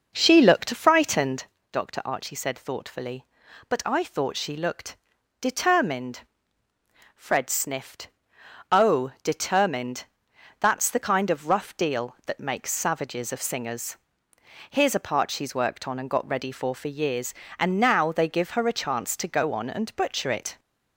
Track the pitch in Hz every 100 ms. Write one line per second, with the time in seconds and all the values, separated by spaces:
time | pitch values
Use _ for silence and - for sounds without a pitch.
0 | _ - - 330 220 - - 247 - 214
1 | - - 139 131 - _ _ 135 - -
2 | - 131 - 139 139 127 - 131 - -
3 | 127 127 _ _ _ - - 247 - 285
4 | 359 - 135 - - 147 170 - - -
5 | _ _ _ _ 254 - 370 359 208 127
6 | 127 123 - _ _ _ _ _ _ _
7 | - _ - 143 127 - - 135 - -
8 | - _ _ _ - - - 185 220 143
9 | 131 - - 151 - 190 202 127 123 127
10 | - _ _ _ - _ 208 - - 247
11 | - 190 202 147 151 196 - - 165 123
12 | 123 - - - 139 123 - - 175 160
13 | 139 123 120 127 - 131 117 117 - -
14 | _ _ _ _ _ - - - 285 202
15 | - 147 - - 139 131 123 - - 131
16 | 131 139 - 135 131 - 131 131 147 143
17 | 151 123 123 - - - 175 185 247 190
18 | 160 165 165 170 175 240 233 226 - 123
19 | 110 - 175 151 151 113 120 - 220 -
20 | 381 - 139 113 - - _ _ _